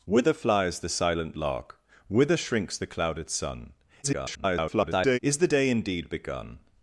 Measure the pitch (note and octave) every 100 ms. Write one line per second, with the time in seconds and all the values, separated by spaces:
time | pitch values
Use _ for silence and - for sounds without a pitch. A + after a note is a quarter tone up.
0 | - A2 C#3 D3+ A#2 G2+ F#2 E2 E2+ -
1 | F2 E2+ D#2+ D#2 D2 B1+ - - _ _
2 | - G2+ C#3+ E3 - A#2 F2 - F2+ -
3 | E2 D#2 D#2+ - D2 B1 - - _ _
4 | C#3 C#2+ C2 - G2 F2 D#2+ A2 G2 F#2+
5 | A2 B2 C3+ C#3+ F3 D3 C3+ A#2 G2 F2
6 | D2+ D#2+ - C2 A1+ A#1 _ _